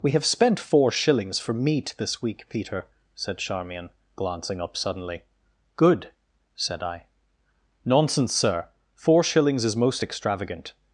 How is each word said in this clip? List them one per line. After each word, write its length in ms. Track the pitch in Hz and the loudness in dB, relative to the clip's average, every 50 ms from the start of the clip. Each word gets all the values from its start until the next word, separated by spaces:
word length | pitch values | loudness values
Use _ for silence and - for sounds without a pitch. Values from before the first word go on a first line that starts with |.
"We 100 | - 143 | 0 2
have 140 | 143 151 139 | 2 2 2
spent 340 | - - - 233 247 208 - | 0 2 4 4 4 4 0
four 300 | - - - 147 139 120 | 0 4 4 6 6 4
shillings 480 | - - - 156 143 117 98 95 95 | 2 2 2 2 2 2 0 -4 -6
for 160 | - - - 113 | -6 -4 -4 -4
meat 400 | 117 127 151 156 139 - - - - | 0 0 0 0 -2 -4 -8 -8 -6
this 240 | 110 - - - - | -6 -6 -6 -4 -6
week, 260 | 113 101 - - _ | -6 -6 -8 -16 _
Peter!" 380 | - 117 95 - 104 92 - _ _ _ _ _ _ | -8 -6 -6 -4 -8 -8 -8 _ _ _ _ _ _
said 240 | - - - 95 | -10 -8 -8 -6
Charmian, 540 | - - - 101 92 90 90 90 87 87 85 _ _ _ _ _ | -8 -6 -6 -6 -6 -6 -8 -10 -12 -12 -14 _ _ _ _ _
glancing 440 | - 98 90 87 85 - - 98 90 | -6 -4 -4 -4 -6 -6 -8 -6 -6
up 160 | 87 85 - | -6 -6 -6
suddenly. 500 | - - 101 92 92 90 87 87 87 _ _ _ _ _ _ _ _ _ _ _ | -6 -4 -4 -4 -6 -8 -10 -10 -12 _ _ _ _ _ _ _ _ _ _ _
"Good!" 360 | - 160 175 170 107 - - _ _ _ _ _ _ _ _ _ | 4 4 4 4 2 -2 -16 _ _ _ _ _ _ _ _ _
said 260 | - - - 90 78 | -8 -8 -6 -6 -6
I. 240 | 87 87 85 85 _ _ _ _ _ _ _ _ _ _ _ _ _ _ _ _ _ | -6 -8 -8 -10 _ _ _ _ _ _ _ _ _ _ _ _ _ _ _ _ _
"Nonsense, 480 | 120 127 143 156 143 - 151 127 107 - | 2 4 4 4 2 2 0 0 0 0
sir 340 | - - 110 90 85 - _ _ _ _ _ _ | 0 0 0 0 -2 -6 _ _ _ _ _ _
four 280 | _ - 165 160 170 165 | _ 4 6 6 6 4
shillings 400 | - - 160 147 143 139 131 113 | 4 2 4 4 4 2 2 0
is 120 | 113 104 | 0 2
most 280 | 113 120 131 127 - | 2 2 2 2 -2
extravagant!" 680 | 110 - - - - 107 101 95 101 - 87 82 - - _ _ _ _ | -6 -6 -6 -6 -4 -4 -4 -4 -4 -8 -8 -12 -12 -18 _ _ _ _